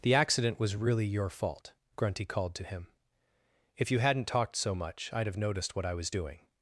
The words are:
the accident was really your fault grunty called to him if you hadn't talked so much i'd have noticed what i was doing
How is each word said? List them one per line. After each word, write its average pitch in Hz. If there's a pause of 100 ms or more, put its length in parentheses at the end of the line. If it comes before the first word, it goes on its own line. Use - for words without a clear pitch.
the 123
accident 117
was 104
really 110
your 101
fault - (220)
grunty 101
called 90
to 92
him 87 (880)
if -
you 127
hadn't 135
talked 120
so 101
much 85
i'd 113
have 98
noticed 104
what 92
i 90
was 87
doing 80 (140)